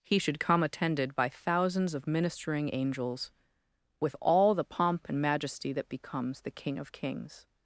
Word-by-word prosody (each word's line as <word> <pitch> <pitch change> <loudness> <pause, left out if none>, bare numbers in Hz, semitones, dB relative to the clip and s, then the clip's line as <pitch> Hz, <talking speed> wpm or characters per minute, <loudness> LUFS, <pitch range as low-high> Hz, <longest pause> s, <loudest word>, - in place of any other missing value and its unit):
He 200 - +3
should 150 -4 -1
come 170 -1 +5
attended 150 -3 0
by 125 - +3
thousands 180 +4 +1
of 140 0 -6
ministering 155 -2 -1
angels, 130 -1 -2 0.7
with 150 -2 -1
all 195 +6 +6
the - - +1
pomp 175 -1 0
and 140 - -1
majesty 145 -2 -1
that - - -4
becomes 130 0 -6
the - - -8
King 140 -2 -6
of - - -11
kings. - - -8
150 Hz, 165 wpm, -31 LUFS, 135-170 Hz, 0.7 s, all